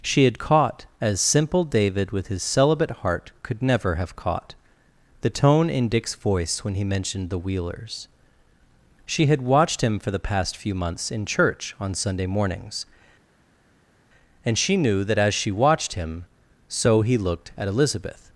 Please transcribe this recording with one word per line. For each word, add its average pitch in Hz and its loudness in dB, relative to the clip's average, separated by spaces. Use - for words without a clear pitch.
She - 2
had 123 2
caught, - 2
as 107 0
simple 156 2
David 101 0
with 95 -4
his 95 -4
celibate 147 2
heart - -4
could 110 -8
never 123 2
have 87 -4
caught, - -6
the - 0
tone 151 4
in 123 0
Dick's 113 -2
voice 92 -2
when 101 -4
he 101 -2
mentioned 98 -4
the 92 -4
Wheelers. 92 -6
She 160 2
had 143 6
watched 135 4
him 107 2
for 101 -4
the 95 -2
past 95 -2
few - -6
months 87 -4
in 107 -4
church - -2
on 95 -4
Sunday 92 -4
mornings, 98 -4
and 113 0
she - 0
knew 107 2
that 104 0
as 104 2
she - -4
watched 135 0
him, 80 -8
so 110 2
he 117 2
looked 90 -2
at 104 -6
Elizabeth. 104 -2